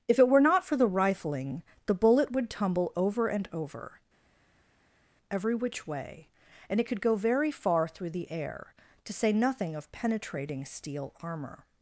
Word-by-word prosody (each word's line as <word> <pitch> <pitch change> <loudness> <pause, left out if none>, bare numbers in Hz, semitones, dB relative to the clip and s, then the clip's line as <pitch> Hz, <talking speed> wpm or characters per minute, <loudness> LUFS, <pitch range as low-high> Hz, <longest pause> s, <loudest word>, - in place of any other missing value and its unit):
If 235 +2 +4
it 255 - +10
were 275 +2 +8
not 365 +6 +6
for 310 - 0
the 255 -3 +5
rifling, 165 -8 -1 0.2
the 210 - +3
bullet 230 +8 +5
would 255 -2 -1
tumble 180 -4 -1
over 205 +6 +1
and 205 -3 -3
over, 160 -3 -9 1.3
every 205 +4 -1
which 245 +1 -4
way, 150 +1 -9 0.4
and 200 +4 +1
it 235 - 0
could 240 -4 -3
go 225 0 +3
very 250 +8 +1
far 165 - +1
through 170 +2 -9
the 175 0 -7
air, 160 -3 -8 0.3
to 215 - -9
say 215 +1 +1
nothing 215 -6 0
of 150 -1 -10
penetrating 150 - -4
steel 140 0 -9
armor. 165 -6 -9
200 Hz, 170 wpm, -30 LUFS, 160-235 Hz, 1.3 s, it